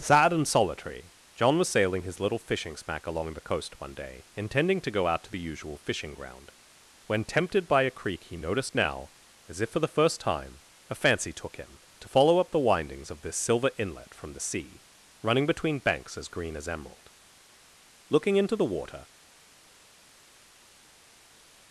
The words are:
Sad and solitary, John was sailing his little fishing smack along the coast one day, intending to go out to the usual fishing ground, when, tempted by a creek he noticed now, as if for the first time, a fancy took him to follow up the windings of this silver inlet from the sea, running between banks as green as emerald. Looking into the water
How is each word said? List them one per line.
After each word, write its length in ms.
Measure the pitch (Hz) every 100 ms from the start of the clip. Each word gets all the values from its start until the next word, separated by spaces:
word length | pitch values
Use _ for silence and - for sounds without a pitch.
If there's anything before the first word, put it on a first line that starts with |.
Sad 320 | - 147 165
and 140 | 170 139
solitary, 640 | 131 95 71 76 62 - - -
John 240 | - 120 160
was 100 | 180
sailing 320 | 113 95 92
his 180 | 90 87
little 200 | 98 113
fishing 360 | - 110 85
smack 300 | 76 - 78
along 300 | - 82 80
the 120 | 78 -
coast 320 | 87 - -
one 140 | 71
day, 320 | 69 69 65 -
intending 480 | - 107 135 175 190
to 80 | 135
go 160 | 104
out 180 | 87 82
to 60 | -
the 60 | 98
usual 400 | 82 76 78 73
fishing 380 | - 82 78
ground, 380 | 67 67 64 71 - - - - -
when, 180 | - 110
tempted 440 | 107 151 180 202 175
by 160 | 139
a 80 | 131
creek 320 | - 107 87
he 140 | - 85
noticed 360 | 78 113 135
now, 380 | 127 85 67 67 - - - -
as 140 | 82
if 80 | 113
for 100 | 170
the 80 | 151
first 320 | - 160 -
time, 420 | - 78 67 65 - - -
a 60 |
fancy 360 | - 147 107 92
took 260 | - 85 -
him 200 | 69 - - -
to 100 | -
follow 300 | 131 147 175
up 100 | 175
the 100 | 165
windings 520 | 123 90 73 67 -
of 100 | 80
this 160 | 82 -
silver 320 | - 117 135 -
inlet 380 | 98 73 -
from 180 | - 76
the 60 | 69
sea, 420 | - - - - - - - -
running 240 | 107 123
between 320 | 147 165 165 143
banks 400 | 110 76 64 -
as 100 | -
green 280 | - 82
as 120 | 78 78
emerald. 440 | 80 67 - - - - - - - - - - - -
Looking 280 | 151 202 196
into 180 | 202
the 100 | 214
water 400 | 151 82 - 69 - - - - - - - - - - - - - - - - - - - - - - - - - - -